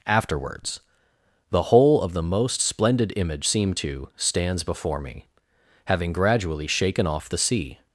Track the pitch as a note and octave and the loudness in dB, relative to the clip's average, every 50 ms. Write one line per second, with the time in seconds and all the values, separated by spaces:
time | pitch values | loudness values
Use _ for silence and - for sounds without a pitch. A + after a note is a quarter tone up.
0 | _ - G#2+ A2+ - - E2 C#2+ C2+ C#2 - - - - - - _ _ _ _ | _ 2 0 0 2 0 -6 -6 -6 -8 -12 -10 -10 -10 -10 -10 _ _ _ _
1 | _ _ _ _ _ _ _ _ _ _ - F2 F2 - A#2 A#2+ C3+ D3 D3+ A2+ | _ _ _ _ _ _ _ _ _ _ 0 0 4 8 8 8 8 8 4 4
2 | - F2+ E2+ F2 E2 E2+ F#2 G#2 B2 C3 - - - - - - G#2 A2+ B2+ A#2+ | 2 -2 -4 -4 -2 -2 -2 -2 -2 -2 -2 -4 -4 -4 0 2 2 2 4 2
3 | A2+ F#2+ - G2+ F2+ E2 D2+ C#2+ - - - A2 G2+ F#2+ F2+ - - D2 C#2 C2+ | 0 0 0 -2 -2 -2 -4 -4 -4 -2 0 0 0 0 -2 -2 -6 -6 -8 -8
4 | C2+ - _ - - - - F2+ F2 F2+ F#2 F2 - - E2+ - - E2+ D2 C#2+ | -12 -14 _ -6 -6 -2 -2 0 0 0 -2 -4 -4 -6 -6 -4 -4 -4 -4 -4
5 | C#2 - - - - _ _ _ _ _ _ _ _ _ _ _ _ - F#2+ F2 | -6 -10 -12 -16 -18 _ _ _ _ _ _ _ _ _ _ _ _ 0 0 0
6 | F2 E2+ E2 F2 F#2+ G#2 A#2 A#2 F#2 E2 D#2 D2 D2+ D#2 - - G2 F#2+ G2 - | 0 -2 0 2 2 4 4 2 0 -2 -4 -4 -4 -4 -2 0 0 0 2 0
7 | G2 E2 D2+ D2+ - - - - - - B2+ G#2+ D#2+ B1+ C#2+ _ _ _ | 0 0 -2 -4 -4 -6 -4 -4 -2 -2 -2 -2 -4 -6 -12 _ _ _